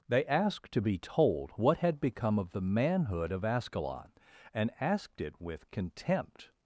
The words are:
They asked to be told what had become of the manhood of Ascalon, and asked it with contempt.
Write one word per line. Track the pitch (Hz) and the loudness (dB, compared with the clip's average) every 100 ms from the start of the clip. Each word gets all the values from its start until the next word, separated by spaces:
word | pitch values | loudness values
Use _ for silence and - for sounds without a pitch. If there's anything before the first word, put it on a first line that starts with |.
| - | 0
They | 120 | 0
asked | - 147 208 - - | 2 2 2 -2 -2
to | 127 | 0
be | 107 92 | 2 0
told | - - 143 76 69 | 0 4 4 4 -4
what | - 117 170 | 2 2 4
had | 175 147 | 0 0
become | 139 104 110 104 | -2 0 0 2
of | 90 | 0
the | 101 | -2
manhood | 92 107 143 185 131 87 82 | 0 2 2 2 0 0 -2
of | 92 | -2
Ascalon, | 107 123 - 98 69 65 - - - - - | 0 -2 -2 -4 -4 -6 -12 -20 -20 -20 -8
and | 113 110 - | -2 -2 -2
asked | 143 202 - - | -2 -2 -4 -8
it | 76 - | -8 -6
with | 85 80 - | -8 -10 -8
contempt. | - 90 - - 180 - - - _ | -6 -6 -6 -2 -2 -2 -16 -20 _